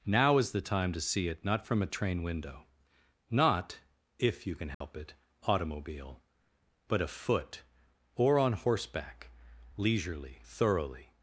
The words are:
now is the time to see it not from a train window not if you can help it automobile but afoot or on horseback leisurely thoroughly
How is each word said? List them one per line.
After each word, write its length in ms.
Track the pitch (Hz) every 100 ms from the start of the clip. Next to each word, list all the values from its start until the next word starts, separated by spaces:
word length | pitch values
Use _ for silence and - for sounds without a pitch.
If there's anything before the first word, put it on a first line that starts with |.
now 340 | - 107 139 143
is 120 | 120
the 100 | 101
time 320 | - 98 90
to 80 | 85
see 260 | - 101 87
it 180 | 82
not 220 | 95 107 -
from 160 | 110
a 40 | 95
train 360 | - 98 90
window 420 | 85 82 71 67 - _ _ _ _ _ _
not 520 | 117 156 90 - - _ _ _ _
if 300 | 123 - 98
you 80 |
can 140 | 82 73
help 280 | - - -
it 160 | - - _ _
automobile 800 | - 98 80 76 71 73 65 69 _ _ _ _ _ _ _
but 160 | 104
afoot 580 | 80 - - 101 - - _ _ _ _ _
or 240 | - 127 143
on 140 | 131
horseback 760 | 104 123 110 - 80 73 - - - - - - -
leisurely 680 | 104 110 92 78 65 -
thoroughly 680 | - - 113 92 69 65 - _